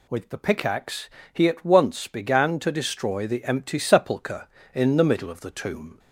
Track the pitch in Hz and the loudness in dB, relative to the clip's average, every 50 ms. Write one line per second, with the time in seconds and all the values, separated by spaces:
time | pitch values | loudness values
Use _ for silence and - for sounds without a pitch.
0 | _ _ 127 117 - _ - - - - 208 - - 107 101 131 - - - - | _ _ -6 -6 -6 _ -14 -4 0 0 0 0 0 -2 -4 -4 -6 -10 -12 -12
1 | - - - - - - _ - 170 170 165 - - 170 180 185 156 123 123 - | -12 -16 -20 -20 -20 -12 _ 2 2 2 2 -2 2 6 6 6 6 6 -2 -8
2 | - - - 113 101 117 131 131 139 160 170 156 - 170 147 156 139 - - - | -12 -10 -10 -8 -2 2 2 4 4 2 0 -2 -4 -4 -4 -2 -6 -6 -6 -4
3 | - 110 95 98 107 107 120 120 - - 131 135 131 - - 147 - - 104 90 | -4 -2 -2 -2 -2 -2 -4 -4 -2 -4 -4 -4 -4 -6 -6 -6 2 2 2 2
4 | - - - - _ - - - - _ _ - - _ _ 135 127 131 139 156 | 2 -2 -8 -8 _ -12 -12 -12 -12 _ _ -20 -20 _ _ 0 2 2 4 4
5 | 165 156 113 - 98 85 85 - - 90 - - - 104 78 73 78 82 - _ | 4 2 2 0 -2 -10 -10 -12 -14 -12 -12 -8 -8 -8 -8 -8 -14 -18 -20 _
6 | _ _ | _ _